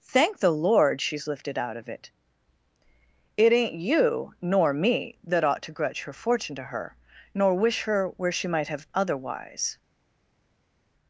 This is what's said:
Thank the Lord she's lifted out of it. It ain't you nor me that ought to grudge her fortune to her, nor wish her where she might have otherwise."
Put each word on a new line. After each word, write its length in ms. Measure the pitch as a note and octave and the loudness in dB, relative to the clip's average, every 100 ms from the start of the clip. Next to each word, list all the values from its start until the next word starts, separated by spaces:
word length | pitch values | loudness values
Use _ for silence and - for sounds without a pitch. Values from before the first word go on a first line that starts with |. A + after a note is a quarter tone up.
| _ | _
Thank 320 | C4 F4 - | 2 2 2
the 100 | F#3 | 0
Lord 500 | D#3 F3 A3 D3 C#3 | 2 2 4 4 2
she's 280 | - D3 D3+ | -6 -6 -6
lifted 320 | C#3+ - C3+ | -6 -6 -6
out 180 | A#2+ A2+ | -6 -8
of 100 | A2+ | -10
it. 220 | - - _ _ _ _ _ _ _ _ _ _ _ _ - | -12 -14 _ _ _ _ _ _ _ _ _ _ _ _ 2
It 160 | A3+ | 4
ain't 220 | A#3 A#3+ | 6 2
you 580 | E3+ F3+ D#4+ E3 C3 C3 _ | -4 0 4 4 0 -6 _
nor 320 | F3 G3 D#3+ | 0 4 4
me 460 | C#3+ G3+ E3+ - - | 2 0 0 -4 -14
that 200 | - F3 | -2 2
ought 180 | D3+ - | 2 0
to 100 | - | -6
grudge 300 | D#3 C#3+ - | -6 -4 -4
her 80 | - | -12
fortune 420 | - A3+ A#3+ - | -6 -2 -2 -2
to 80 | C3+ | -10
her, 320 | C3 B2 F2+ _ _ - - | -8 -8 -8 _ _ -20 -10
nor 180 | G3 G3 | 0 2
wish 300 | F3+ A3+ A3+ | 4 0 0
her 240 | - G#3 F#3+ | -2 0 -2
where 240 | - F3+ | -2 -4
she 160 | F3 F3+ | -2 -2
might 220 | D#3+ D3 | -2 -2
have 220 | D3 - | -6 -4
otherwise." 800 | F#3 F#3+ C#3 C3 - - - - - _ _ _ _ _ _ _ _ _ _ _ _ | -4 -2 -2 -4 -10 -10 -6 -6 -6 _ _ _ _ _ _ _ _ _ _ _ _